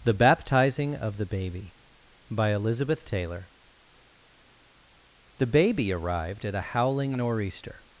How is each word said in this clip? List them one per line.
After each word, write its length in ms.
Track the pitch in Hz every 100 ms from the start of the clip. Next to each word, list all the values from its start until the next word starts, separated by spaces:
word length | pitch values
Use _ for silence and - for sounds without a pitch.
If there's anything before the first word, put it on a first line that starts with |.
The 120 | 120
Baptizing 800 | 101 120 160 - 131 135 131 143
of 220 | 147 110 101
the 100 | 101
Baby 480 | 98 92 90 95 - - - - - -
By 220 | 110 107
Elizabeth 520 | 104 110 117 139 156
Taylor 440 | - 98 85 87 92 - - - - - - - - - - - - - - - - - - -
The 80 |
Baby 480 | 127 147 196 202 101
arrived 500 | 90 85 87 82 101
at 120 | 104
a 60 | 98
howling 500 | - 123 127 135 135
nor'easter. 720 | 127 120 113 98 - - - - -